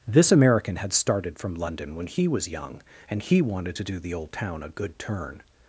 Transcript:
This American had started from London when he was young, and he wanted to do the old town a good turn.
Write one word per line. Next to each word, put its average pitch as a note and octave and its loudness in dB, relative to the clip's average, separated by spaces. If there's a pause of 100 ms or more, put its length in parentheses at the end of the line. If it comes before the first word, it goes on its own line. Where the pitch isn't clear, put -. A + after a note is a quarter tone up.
This C#3 6
American B2+ 6
had - -6
started F#2 0
from G2 -6
London E2 -8
when E2+ -8
he F3+ 0
was G#2 -2
young, C#2+ -12 (260)
and G#2 -4
he F#3 4
wanted F#2 -2
to G2+ -8
do F#2 -6
the F2 -8
old D#2+ -8
town E2 -6
a D#2 -12
good D#2+ -10
turn. E2 -8 (240)